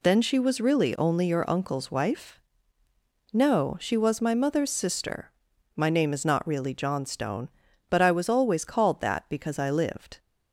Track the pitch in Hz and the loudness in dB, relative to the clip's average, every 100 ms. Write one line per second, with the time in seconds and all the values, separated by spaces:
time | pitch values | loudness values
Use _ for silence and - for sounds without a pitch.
0 | 175 202 226 262 254 262 233 285 143 - | 4 4 4 2 0 0 0 2 2 2
1 | 165 170 180 170 - 175 185 135 - 131 | 0 2 0 0 0 -2 -2 -6 -4 -2
2 | 165 302 - - _ _ _ _ _ _ | -2 -4 -10 -20 _ _ _ _ _ _
3 | _ _ _ 214 285 208 135 170 - 226 | _ _ _ 2 4 4 0 -4 -2 0
4 | 220 220 226 233 277 294 277 - 185 - | 2 0 0 0 0 0 -2 -2 -4 -4
5 | - - - _ _ _ _ - 156 165 | -6 -10 -12 _ _ _ _ -2 0 2
6 | 156 143 156 143 - 143 135 131 139 143 | 0 0 0 0 0 -4 -4 -4 -4 -4
7 | 131 - 110 101 127 _ _ _ _ 175 | -6 -8 -6 -6 -8 _ _ _ _ 4
8 | 180 175 175 240 254 160 - - 208 - | 4 4 0 2 2 0 -2 2 2 2
9 | 107 - _ 151 160 143 139 151 147 - | -2 -4 _ -6 -6 -4 -2 0 -2 -6
10 | - - _ _ _ | -16 -20 _ _ _